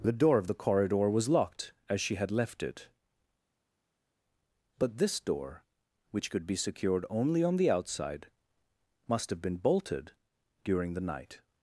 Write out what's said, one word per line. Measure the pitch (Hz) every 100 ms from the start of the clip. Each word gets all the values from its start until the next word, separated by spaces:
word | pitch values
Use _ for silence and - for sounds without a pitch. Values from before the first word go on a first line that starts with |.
The | 110
door | 117 156 123
of | 90
the |
corridor | 101 - 98 98 101 101
was | 110 113
locked | 160 98 - - _ -
as | 101
she | -
had | 95 98
left | 107 117 -
it, | 73 - - _ _ _ _ _ _ _ _ _ _ _ _ _ _ _ _ _ _ _
but | 127 110
this | 202 -
door, | - 73 67 73 _ _ _ _ _
which | 104 -
could | 98 82
be | 95
secured | - - 98 92 -
only | 110 139 165
on | 170 180
the | 175
outside, | 90 - - 69 73 - _ _ _ _ _ _ _ -
must | 117 -
have | 90
been | 90 90
bolted, | 127 190 - 69 71 _ _ _ _ _
during | - 92 87
the | 87
night. | 90 71 65 - _ _